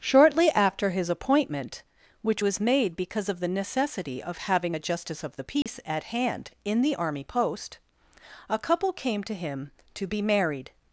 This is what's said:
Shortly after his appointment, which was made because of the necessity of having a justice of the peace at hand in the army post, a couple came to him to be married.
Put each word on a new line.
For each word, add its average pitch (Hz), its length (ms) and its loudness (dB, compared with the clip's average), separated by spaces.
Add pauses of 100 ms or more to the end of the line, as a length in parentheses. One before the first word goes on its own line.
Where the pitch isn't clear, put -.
Shortly 302 460 8
after 202 400 2
his 175 220 0
appointment, 160 720 0 (400)
which 214 200 0
was 202 200 0
made 226 340 2
because 185 320 -4
of 180 140 -2
the 175 80 0
necessity 190 760 -4
of 175 140 -8
having 175 400 0
a 160 60 -4
justice 170 440 -6
of - 140 -10
the 131 60 -8
peace - 440 -4
at 156 180 -4
hand 233 460 -4 (140)
in 220 180 0
the 302 140 2
army 147 280 -4
post, 208 540 -2 (720)
a 214 80 0
couple 339 340 2
came 214 300 -2
to 208 140 -6
him 143 340 -6 (240)
to 196 140 -4
be 208 120 -2
married. 185 520 0 (220)